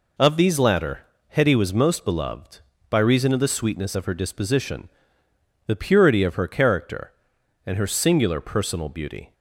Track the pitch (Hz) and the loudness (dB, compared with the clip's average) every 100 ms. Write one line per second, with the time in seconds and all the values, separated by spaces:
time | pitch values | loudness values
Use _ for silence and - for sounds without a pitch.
0 | _ - 143 156 185 147 123 87 78 65 | _ 0 2 4 2 4 2 2 -2 -8
1 | _ _ _ - 151 127 95 98 151 175 | _ _ _ 0 4 4 2 2 0 0
2 | - 85 67 57 - - _ _ _ 110 | -4 -4 -4 -10 -16 -20 _ _ _ 0
3 | 110 127 135 131 139 - 113 98 95 98 | 4 2 2 0 -2 -2 -4 -4 -6 -6
4 | 95 87 92 - 101 135 - 64 - _ | -6 -6 -6 -6 -2 -2 -2 -12 -14 _
5 | _ _ _ _ _ _ - 107 - 196 | _ _ _ _ _ _ -6 -6 2 4
6 | 180 110 92 92 87 - 131 90 - - | 6 4 0 -2 -6 0 0 0 -6 -14
7 | - _ _ _ _ _ - 95 98 - | -14 _ _ _ _ _ -8 -4 -4 -2
8 | 165 170 107 76 - 110 - 90 76 82 | 0 2 0 -2 -4 -6 -4 -8 -8 -10
9 | 73 - - _ | -10 -12 -18 _